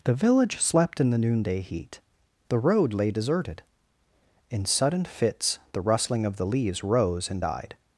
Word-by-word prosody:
The 125 - +2
village 245 - +3
slept 165 0 +3
in 130 -4 +3
the 120 - +1
noonday 110 -5 0
heat. 85 -4 -11 0.5
The 120 - +1
road 180 - +3
lay 105 +1 -1
deserted. 110 - -3 0.9
In 100 -5 -5
sudden 140 - +2
fits - - -1
the - - -4
rustling 110 +1 0
of 100 -2 -4
the 90 - -3
leaves 100 -3 -2
rose 100 -4 0
and 95 -1 -6
died. 95 - -6
115 Hz, 165 wpm, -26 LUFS, 100-145 Hz, 0.9 s, village